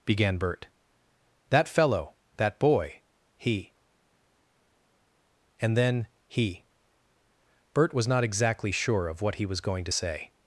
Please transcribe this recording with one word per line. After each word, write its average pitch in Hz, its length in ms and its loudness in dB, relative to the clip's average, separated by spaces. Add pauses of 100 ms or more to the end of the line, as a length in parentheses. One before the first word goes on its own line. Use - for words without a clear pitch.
began 101 320 2
Bert. 87 300 -4 (840)
"That 156 180 4
fellow 117 460 2 (240)
that 107 200 0
boy 117 440 0 (340)
he" 104 380 -4 (1800)
and 113 160 0
then 123 320 0 (200)
he. 104 400 -2 (1040)
Bert 156 220 2
was 117 120 0
not 127 160 2
exactly 110 480 0
sure 92 380 -2
of 80 140 -6
what 104 140 -2
he 104 100 -2
was 92 120 -4
going 92 260 -4
to 90 80 -4
say. - 420 -6 (140)